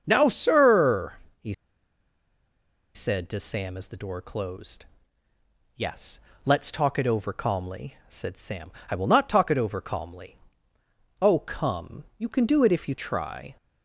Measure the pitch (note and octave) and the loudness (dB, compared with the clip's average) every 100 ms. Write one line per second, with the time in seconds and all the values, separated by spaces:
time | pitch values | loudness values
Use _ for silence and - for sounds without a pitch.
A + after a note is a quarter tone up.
0 | - A#3+ D4 - - D#4 C4 G#3 C#3 G2+ | 2 4 4 4 4 6 8 8 6 2
1 | D#2 - - _ A2 G2+ _ _ _ _ | -4 -14 -20 _ -10 -10 _ _ _ _
2 | _ _ _ _ _ _ _ _ _ - | _ _ _ _ _ _ _ _ _ -6
3 | - G2 F2 G#2 - G#2 F#2+ F#2 - F#2 | -2 -2 -4 -4 -2 -4 -6 -8 -8 -8
4 | G2 F2+ - A2 F#2+ F#2 - - - _ | -8 -8 -8 -6 -6 -8 -10 -12 -14 _
5 | _ _ _ _ _ _ _ - G2 - | _ _ _ _ _ _ _ -6 -6 -6
6 | - - _ - - C#3+ - - C#3+ - | -8 -8 _ -8 0 2 0 -2 0 0
7 | B2 A2 G2+ - A#2+ G2 F#2 F#2+ C#3 - | 0 -2 -4 -4 -2 -2 -4 -10 -14 -16
8 | _ - F#2+ - - F#2 D#2 - - G2 | _ -8 -8 -8 -10 -10 -12 -20 -8 -4
9 | G2 A#3+ C4+ G#3 - C3+ A2 G2 - F2+ | 2 2 4 2 2 0 0 -4 -6 -8
10 | E2+ F2+ F2+ _ - _ _ _ _ _ | -6 -14 -18 _ -20 _ _ _ _ _
11 | _ _ G3+ E3 - - C#3+ F2 E2+ - | _ _ 2 2 -2 -4 -4 -4 -10 -16
12 | - _ A3 - A#3 D4+ A#3+ F3 - C3 | -18 _ -4 0 2 4 4 4 -2 -6
13 | - G2+ D#2 - - - _ _ | -4 -4 -6 -10 -14 -20 _ _